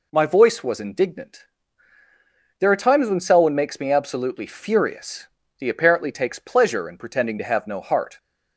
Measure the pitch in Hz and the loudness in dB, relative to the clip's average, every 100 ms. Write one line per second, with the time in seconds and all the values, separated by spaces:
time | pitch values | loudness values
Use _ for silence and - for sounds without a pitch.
0 | _ 151 156 190 226 - 127 107 104 98 | _ -2 2 4 4 4 -6 -6 -8 -2
1 | 185 - - - _ _ _ _ _ _ | -2 -4 -18 -20 _ _ _ _ _ _
2 | _ _ _ _ _ _ 196 196 247 285 | _ _ _ _ _ _ 0 2 2 2
3 | 233 185 - 175 160 143 147 - 135 143 | 2 -2 4 4 4 0 -4 -6 0 0
4 | 143 135 123 113 101 - - 214 123 - | 0 -6 -6 -6 -12 -12 -2 0 0 -6
5 | - - - _ _ _ 123 - 165 170 | -16 -18 -20 _ _ _ -8 2 2 2
6 | 151 - 127 - - 247 220 110 82 90 | -2 -6 -6 -6 -2 0 2 -2 -8 -14
7 | 117 135 117 107 101 110 104 98 - 139 | -6 -4 -2 -4 -4 -4 -4 -12 -4 -4
8 | - - _ _ _ | -4 -14 _ _ _